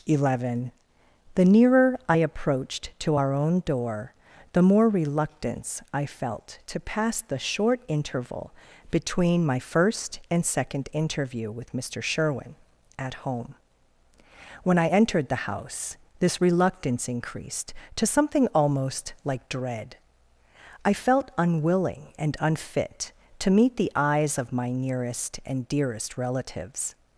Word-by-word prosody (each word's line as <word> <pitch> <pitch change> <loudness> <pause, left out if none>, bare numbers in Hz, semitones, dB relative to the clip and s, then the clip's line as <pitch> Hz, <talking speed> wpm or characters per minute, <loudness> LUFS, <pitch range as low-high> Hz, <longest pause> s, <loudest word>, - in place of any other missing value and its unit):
Eleven, 125 -5 +1 0.6
The 185 - +6
nearer 250 +6 +8
I 165 - +6
approached 150 -4 -1
to 155 -3 +1
our 135 -1 +2
own 160 +6 +2
door, 120 -7 -3 0.4
the 175 - +4
more 210 +5 +7
reluctance 150 - -2
I 140 +1 -1
felt - - -9
to - - -6
pass 225 +2 -2
the 140 -12 -6
short 230 - +1
interval 145 -5 -5 0.4
between 175 +1 +2
my 130 -3 +1
first 170 - 0
and 170 0 +2
second 135 -1 -1
interview 140 -7 -3
with 115 +3 -12
Mister 125 -1 -6
Sherwin, 150 -2 -1 0.4
at 130 -1 -6
home. 120 -3 -7 1.1
When 180 -1 +4
I 165 -1 +4
entered 185 - +3
the - - -2
house, - - -6 0.2
this 180 0 +1
reluctance 175 -9 +2
increased 120 -1 -6 0.2
to 225 - +1
something 290 0 +4
almost 140 -3 +1
like 130 -4 -5
dread. 125 -4 -6 0.9
I 200 - +5
felt 255 +6 +2
unwilling 170 -2 +1
and 150 -2 -2
unfit 155 -1 -2 0.3
to 195 - +2
meet 240 +5 +6
the 200 - 0
eyes 145 0 +2
of 120 -2 -6
my 125 0 -2
nearest 125 -2 -3
and 130 -2 -5
dearest 135 -6 -2
relatives. 125 0 -5
150 Hz, 130 wpm, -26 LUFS, 130-180 Hz, 1.1 s, nearer